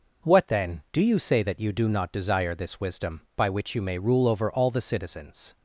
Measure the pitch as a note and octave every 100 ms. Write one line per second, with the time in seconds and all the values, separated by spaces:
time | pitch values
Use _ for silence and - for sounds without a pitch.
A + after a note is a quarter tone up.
0 | _ _ D#3+ F#3+ - G#2 F2+ E2 - -
1 | A3 G#3 - B2 G2 F#2 G#2+ G2 A2+ G#2
2 | F2+ G#2 F#2 F#2+ F2 E2 F2 - F#2+ -
3 | F2+ D#2+ _ - G#2 G2 - A2+ F#2+ F2+
4 | G#2 B2+ B2 G#2+ A2 C3 B2+ B2 - G#2+
5 | F2+ E2 C#2+ - - -